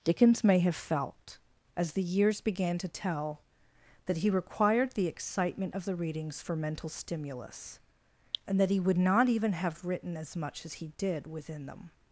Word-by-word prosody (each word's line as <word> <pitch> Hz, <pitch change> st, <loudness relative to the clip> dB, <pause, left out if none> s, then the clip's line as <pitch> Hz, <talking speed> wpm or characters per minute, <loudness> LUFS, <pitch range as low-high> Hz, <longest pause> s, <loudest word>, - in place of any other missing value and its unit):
Dickens 235 Hz, +8 st, +6 dB
may 195 Hz, -4 st, +8 dB
have 175 Hz, -2 st, +3 dB
felt, -, -, -4 dB, 0.4 s
as 175 Hz, -2 st, 0 dB
the 195 Hz, -, -1 dB
years 200 Hz, +4 st, +3 dB
began 185 Hz, -5 st, 0 dB
to 185 Hz, -, -4 dB
tell, 150 Hz, -4 st, -4 dB, 0.6 s
that 185 Hz, -2 st, -1 dB
he 210 Hz, +6 st, +3 dB
required 215 Hz, +6 st, +3 dB
the 190 Hz, -4 st, +1 dB
excitement 185 Hz, +3 st, -3 dB
of 195 Hz, -2 st, -5 dB
the 190 Hz, -2 st, -2 dB
readings 155 Hz, -3 st, -5 dB
for 170 Hz, -, -4 dB
mental 155 Hz, +1 st, -4 dB
stimulus, 145 Hz, -5 st, -8 dB, 0.7 s
and 195 Hz, 0 st, +1 dB
that 195 Hz, -1 st, +5 dB
he 200 Hz, -1 st, +3 dB
would 185 Hz, 0 st, +2 dB
not 190 Hz, +8 st, +6 dB
even 225 Hz, -3 st, +2 dB
have 170 Hz, 0 st, -3 dB
written 180 Hz, -1 st, -4 dB
as 155 Hz, +1 st, -10 dB
much 150 Hz, -2 st, -6 dB
as 160 Hz, -3 st, -9 dB
he 160 Hz, -2 st, -10 dB
did 185 Hz, -7 st, -2 dB
within 155 Hz, -2 st, -10 dB
them. 175 Hz, +4 st, -14 dB
180 Hz, 180 wpm, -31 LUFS, 160-195 Hz, 0.7 s, may